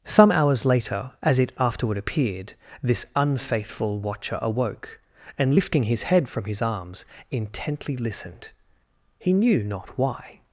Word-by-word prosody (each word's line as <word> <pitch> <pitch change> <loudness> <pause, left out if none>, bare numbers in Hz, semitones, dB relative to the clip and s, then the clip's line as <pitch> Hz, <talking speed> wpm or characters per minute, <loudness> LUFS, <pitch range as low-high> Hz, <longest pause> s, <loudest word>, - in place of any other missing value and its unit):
Some 210 0 +9
hours 145 -6 +3
later, 125 -3 +1
as 130 - +3
it 130 - +2
afterward 120 -4 0
appeared, 100 - -3 0.3
this 125 -2 +2
unfaithful 120 -7 -1
watcher 105 0 -5
awoke 115 0 -3 0.4
and 135 0 +3
lifting 155 -5 +3
his 115 +1 +2
head 180 -8 +3
from - - -5
his 105 0 -3
arms 100 -5 -4 0.3
intently 130 +4 -5
listened 115 -4 -6 0.7
he 180 - +1
knew 205 - +4
not 100 +4 -8
why. 130 -1 -3
120 Hz, 135 wpm, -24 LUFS, 105-140 Hz, 0.7 s, Some